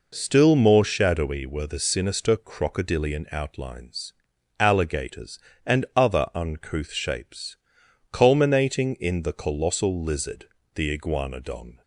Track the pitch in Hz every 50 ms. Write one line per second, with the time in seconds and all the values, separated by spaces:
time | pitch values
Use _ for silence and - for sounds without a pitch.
0 | _ _ - - - - - 139 151 160 160 139 113 107 107 107 101 - - -
1 | 104 90 85 78 76 69 71 69 67 67 69 73 76 73 - 71 - - - 92
2 | 92 98 95 - _ - 113 104 _ - - - 82 73 - - 90 - 87 78
3 | 76 76 73 76 76 - - 76 76 73 _ - 69 64 60 60 60 62 _ -
4 | - - _ _ _ _ _ _ _ _ _ _ 107 104 101 98 87 80 - 73
5 | 65 62 - - - - - - _ - _ _ _ - 127 131 - - _ 127
6 | 131 117 95 78 65 - - 87 85 82 78 - - - - 80 73 - - -
7 | - 80 67 58 60 _ - - - - - _ _ _ _ _ _ _ _ _
8 | _ _ - - 127 123 139 147 147 143 139 135 135 131 - - 131 131 131 _
9 | - 87 90 87 80 82 73 - - - 76 73 78 87 - - 107 98 92 87
10 | 80 78 76 71 - - - - - _ _ _ _ _ _ 85 78 73 76 73
11 | - 82 78 71 67 67 65 64 62 - 62 58 58 60 62 _ _